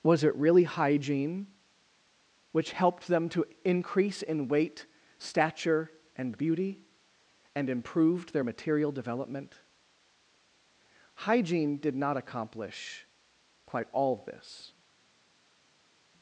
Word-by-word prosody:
Was 165 -1 +6
it 150 - +5
really 165 +6 +8
hygiene 145 +4 0 1.0
which 160 0 0
helped 180 0 +1
them 170 -1 +2
to 165 0 0 0.2
increase 185 +2 +1
in 155 -6 -2
weight, 150 +1 0 0.3
stature, 160 0 +1 0.2
and 125 -3 -6
beauty, 180 +6 -1 0.7
and 140 -2 -1
improved 160 +7 +1
their 150 -3 +1
material 150 +5 0
development? 135 +1 -8 1.5
Hygiene 175 -10 +2
did 145 -1 -2
not 140 +1 0
accomplish 120 -3 -9 0.6
quite - - -5
all 130 -1 0
this. - - -15
155 Hz, 95 wpm, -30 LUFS, 140-175 Hz, 1.5 s, really